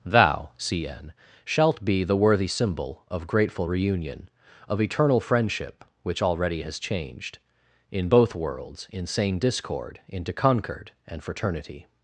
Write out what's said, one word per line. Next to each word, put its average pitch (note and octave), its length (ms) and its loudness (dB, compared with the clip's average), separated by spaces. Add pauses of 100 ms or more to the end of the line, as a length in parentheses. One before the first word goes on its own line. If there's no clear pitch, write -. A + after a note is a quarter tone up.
Thou, D#2+ 540 4
C E2 300 -4
n, C#2+ 260 -12 (320)
shalt D#3 400 2
be F#2+ 180 2
The F#2 120 2
worthy G2 320 4
symbol D#2 600 -4
Of E2+ 200 -6
grateful G2 420 0
reunion, F2+ 640 -2 (380)
Of G#2 140 -2
eternal C3 380 2
friendship, - 640 -2 (200)
Which F2+ 180 -2
already E2+ 400 0
has D2+ 180 -10
changed, C#2+ 600 -8 (520)
In F2+ 180 -2
both A#2+ 280 6
worlds, C#2 560 -8
Insane F#2+ 480 -2
discord - 600 -4 (100)
Into F2+ 240 -6
concord - 580 0 (160)
and D#2+ 160 -10
fraternity. - 640 -6 (160)